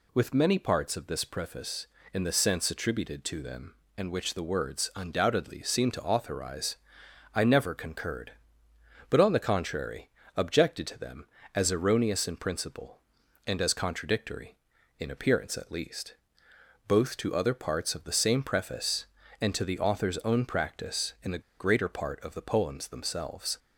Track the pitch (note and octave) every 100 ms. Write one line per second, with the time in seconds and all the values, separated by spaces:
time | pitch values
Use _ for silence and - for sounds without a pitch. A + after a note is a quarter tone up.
0 | _ B2 A#2+ C3 E3 G3 - F2 D2+ -
1 | D2 D#2+ - - E2 - - - - _
2 | - F#2+ F2 - G#2+ F2+ - - - A2
3 | F2 D2 - D#2+ B1+ B1+ - _ _ -
4 | F#2+ F2+ - - E2 F#2+ C#2 C#2+ - -
5 | F2+ D#2 G#2 A2+ D#2 - - - B2 -
6 | E2+ A2+ - C2+ C2 C2+ - - _ -
7 | - - - G#2+ A2+ C3+ F2+ - E2 E2
8 | E2+ B1+ A#1+ - _ _ _ _ _ -
9 | - C#3 G#3 D3 - G2 E2 D2+ A#1 A1+
10 | - _ - - F2 C#3 E3 - - -
11 | B1 C2+ - - - - F#2 F2+ F#2 A#2
12 | A2+ G2 - - F#2+ F2 - - - -
13 | _ _ _ _ - F#2 F2 - F2+ F2
14 | D2+ F#2 - - - _ _ _ _ _
15 | D2 C2+ C3 A#2 - - - E2+ - -
16 | - - _ _ _ - - _ - G2+
17 | B2+ - F#2+ F2 G2+ B2+ - D#2+ - D#2+
18 | D2+ - G#2+ B2+ C3+ F#2+ - - - -
19 | - _ - - G#2+ - F2+ F2+ G2 G2+
20 | G2 F2 A2 A#2 B2 F2+ D2+ - - -
21 | - - G2 F2 _ _ F#2 A2+ F2+ -
22 | C#2+ C#2 D#2 - - - D#2 C#2 - C2
23 | - E2+ D#2 - - - _